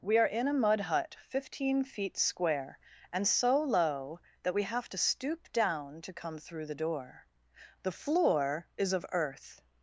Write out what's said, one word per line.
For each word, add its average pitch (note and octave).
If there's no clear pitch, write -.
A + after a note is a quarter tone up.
We G#3+
are A#3
in A#3+
a C#4+
mud G#3+
hut E3
fifteen C4+
feet G3+
square C#3+
and F#3+
so B3+
low E3
that F3+
we G3+
have A3+
to F#3
stoop -
down D#3+
to E3+
come D#3+
through D#3
the D3
door. D3+
The F#3
floor E3+
is F#3+
of F3
earth. D3